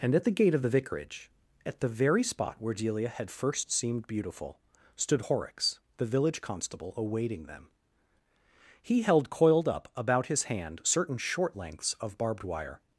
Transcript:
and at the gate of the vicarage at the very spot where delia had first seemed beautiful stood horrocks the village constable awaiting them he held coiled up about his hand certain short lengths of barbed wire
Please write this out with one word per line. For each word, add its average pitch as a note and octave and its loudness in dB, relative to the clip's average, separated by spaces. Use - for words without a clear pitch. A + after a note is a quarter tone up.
and B2+ 2
at - 4
the G3+ 2
gate F#3+ 6
of C3+ 2
the B2 2
vicarage - -2
at - -6
the C3 0
very C#3 2
spot - -4
where A2 -2
delia A2 -2
had A2+ -8
first - -4
seemed A#2+ -2
beautiful F2+ -6
stood - 2
horrocks - -2
the B2+ -2
village C3+ 0
constable F2+ -8
awaiting A2 -4
them D2 -16
he A#3+ 2
held E3+ 4
coiled D#3+ 6
up F#2 -4
about B2 2
his A2 -2
hand E2 -6
certain D#3 0
short - -2
lengths E2 -8
of G#2 -8
barbed A2 -2
wire D#2 -6